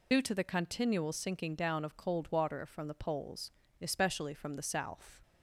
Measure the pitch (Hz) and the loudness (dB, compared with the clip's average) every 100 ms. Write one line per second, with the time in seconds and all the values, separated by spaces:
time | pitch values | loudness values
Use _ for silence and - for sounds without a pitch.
0 | _ 262 254 196 180 185 170 - 240 202 | _ 4 6 0 2 0 0 0 2 4
1 | 156 165 196 185 165 156 170 156 151 - | 2 -2 -4 -2 -4 0 0 2 -2 -4
2 | - 170 147 160 156 143 - - 151 151 | 0 0 2 2 2 -2 -8 -6 -8 -4
3 | - 151 - - - _ _ _ 165 - | -2 -2 -4 -8 -10 _ _ _ -6 2
4 | 190 - 147 143 147 143 - 156 - - | 2 2 -4 -4 -6 -4 -2 -2 -4 -10
5 | - - - _ | -14 -20 -20 _